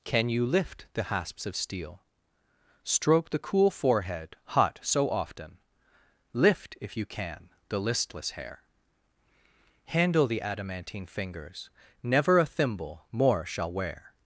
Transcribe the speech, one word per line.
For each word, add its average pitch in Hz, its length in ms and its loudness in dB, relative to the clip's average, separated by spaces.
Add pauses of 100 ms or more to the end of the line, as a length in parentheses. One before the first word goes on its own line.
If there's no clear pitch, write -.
can 117 260 0
you 120 160 2
lift 160 480 -2
the 110 100 -2
hasps - 420 -6
of 98 100 -6
steel? 87 460 -8 (840)
Stroke - 460 2
the 151 100 -2
cool 196 320 4
forehead, 92 640 0 (100)
hot 107 360 2
so 143 280 0
often, 82 480 -6 (760)
Lift, 175 460 2
if - 160 -12
you 107 100 -4
can, 85 440 -12 (200)
the 104 100 -4
listless 98 520 -4
hair; - 320 -14 (1200)
Handle 165 420 4
the 110 140 -2
adamantine 95 640 -8
fingers 87 640 -10 (320)
Never 147 380 4
a 165 60 4
thimble 85 680 -4
more 110 340 2
shall 85 260 -6
wear. 90 420 -8 (120)